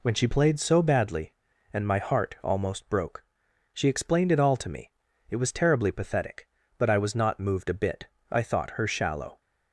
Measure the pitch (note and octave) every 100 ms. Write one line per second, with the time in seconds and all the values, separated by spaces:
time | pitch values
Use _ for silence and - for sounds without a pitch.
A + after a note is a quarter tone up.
0 | B2 A2 A#2+ C3+ D3+ D3+ - E3 D#3+ C3+
1 | G#2 D#2+ D#2+ _ _ _ _ G#2+ G#2 G2
2 | - B2+ - - - G2 G2 F#2+ _ G2+
3 | D#2+ - _ _ _ _ _ - C#3 C3
4 | - E3 F3+ D#3 C#3+ C3 - C2 - _
5 | _ _ _ A#2 B2 - E3+ C#3 G#2 -
6 | F#2+ G2 E2+ - - _ _ _ A#2 G#2
7 | G#2 A2+ A2 - G2 F#2+ - F2+ G2 -
8 | - _ _ A#2+ A2+ F#2+ - - G#2+ -
9 | F2+ D2 B1 - _ _ _